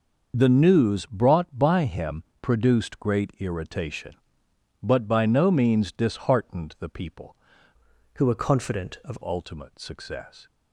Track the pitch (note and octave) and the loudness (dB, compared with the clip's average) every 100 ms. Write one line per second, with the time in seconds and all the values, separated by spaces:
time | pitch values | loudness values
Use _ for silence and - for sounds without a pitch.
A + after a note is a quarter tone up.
0 | _ _ _ A#2 B2+ B2+ E3 F#3 A2 G2+ | _ _ _ 2 4 6 6 6 4 0
1 | - G2 B2 D#3+ F3 B2 C#3+ F#3 C3+ E2+ | -4 0 2 2 0 -2 0 2 -2 -4
2 | D#2 D2+ - _ - A#2 B2+ A#2+ - - | -6 -8 -14 _ -2 0 2 2 -2 -8
3 | G#2 G2+ G2+ _ F#2+ E2+ D#2 - D#2+ - | -2 -2 -2 _ -6 -6 -6 -6 -8 -10
4 | - - _ _ _ _ _ _ G#2 B2+ | -14 -20 _ _ _ _ _ _ 0 0
5 | G#2 A2+ A2 B2 F#3 E3 A#2+ A2 G2 - | 2 0 2 2 2 4 4 2 0 -2
6 | A2+ - - B2 - F2+ D#2 - E2+ - | -4 -2 0 0 0 -10 -10 -10 -12 -10
7 | E2+ - - _ _ _ _ _ _ _ | -12 -12 -20 _ _ _ _ _ _ _
8 | _ - C3 A2 - C3+ - G2+ F2 - | _ -2 -2 0 0 0 0 -8 -8 -14
9 | D3+ A2 - F2 - D#2 C#2+ _ - E2 | -16 -12 -8 -8 -8 -14 -16 _ -18 -16
10 | - C#2+ - - _ _ _ | -12 -12 -14 -20 _ _ _